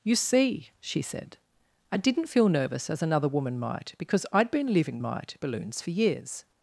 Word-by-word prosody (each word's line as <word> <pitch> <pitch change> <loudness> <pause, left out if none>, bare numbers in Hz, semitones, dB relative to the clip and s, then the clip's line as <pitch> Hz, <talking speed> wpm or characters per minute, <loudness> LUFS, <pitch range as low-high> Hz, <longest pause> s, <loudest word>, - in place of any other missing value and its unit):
"You 230 +2 +3
see," 255 +2 +3
she - - -3
said, - - -9 0.5
"I - - 0
didn't 265 +10 +2
feel 240 -8 +5
nervous 140 -6 0
as 155 +2 -4
another 155 -3 +2
woman 135 -4 -2
might, 115 -1 -6
because 175 +2 0
I'd 215 +4 +5
been 285 -6 0
living 145 -9 +1
might 120 -1 -6
balloons 110 - -5
for - - -6
years. 215 +5 -1
175 Hz, 180 wpm, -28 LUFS, 145-235 Hz, 0.5 s, feel